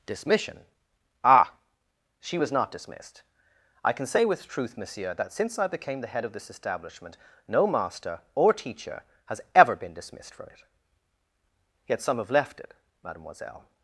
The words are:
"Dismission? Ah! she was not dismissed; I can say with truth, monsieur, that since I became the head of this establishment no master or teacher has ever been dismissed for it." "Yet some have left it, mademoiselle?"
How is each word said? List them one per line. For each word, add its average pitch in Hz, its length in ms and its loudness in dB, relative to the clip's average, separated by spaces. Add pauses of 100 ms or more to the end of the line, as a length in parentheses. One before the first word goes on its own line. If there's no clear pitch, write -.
"Dismission? 110 600 0 (580)
Ah! 123 300 8 (640)
she - 180 -6
was 143 160 0
not 127 200 0
dismissed; - 500 -16 (600)
I - 80 2
can 135 140 -4
say 226 200 2
with 190 200 -2
truth, - 300 -6
monsieur, 92 380 -8
that 95 180 -6
since 226 260 -4
I 196 100 0
became 135 320 -6
the 117 80 -8
head 117 160 -4
of 107 100 -8
this - 160 -12
establishment 87 640 -10 (320)
no 135 180 2
master 95 540 -2 (140)
or 185 180 6
teacher - 520 -8 (220)
has - 140 -8 (140)
ever 110 220 10
been 87 180 -12
dismissed - 400 -18
for - 100 -16
it." - 200 -20 (1200)
"Yet - 140 0
some 131 160 0
have 101 120 -6
left 139 300 0
it, - 140 -18 (300)
mademoiselle?" 78 680 -14 (140)